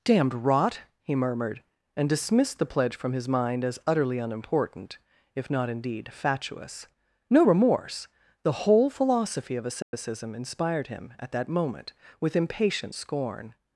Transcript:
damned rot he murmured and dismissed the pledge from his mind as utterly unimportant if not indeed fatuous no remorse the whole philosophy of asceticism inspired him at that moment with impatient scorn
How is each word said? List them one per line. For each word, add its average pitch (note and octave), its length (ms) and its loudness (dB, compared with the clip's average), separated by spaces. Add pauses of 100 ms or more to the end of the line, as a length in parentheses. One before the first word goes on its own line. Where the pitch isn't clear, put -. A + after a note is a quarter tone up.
damned D#3 300 4
rot C3+ 480 2 (220)
he D3+ 100 -2
murmured A#2+ 480 -2 (340)
and C#3+ 140 0
dismissed A3+ 480 2
the D#3+ 80 0
pledge B2 300 0
from B2+ 180 -4
his B2+ 160 -4
mind B2 340 0
as B2 220 -4
utterly C#3+ 320 2
unimportant A2+ 800 -4 (380)
if C3 120 -6
not B2+ 220 0
indeed A#2 420 -8
fatuous - 760 -6 (420)
no D#4 160 8
remorse G#3 640 4 (380)
the D3+ 180 0
whole A3 260 6
philosophy A#3 680 -2
of A#2 80 -6
asceticism A2+ 680 -8
inspired D#3 520 -4
him - 320 -12
at - 140 -10
that B2 160 -4
moment D#3+ 420 -2 (300)
with D#3+ 160 0
impatient - 580 0
scorn A2+ 600 -6 (200)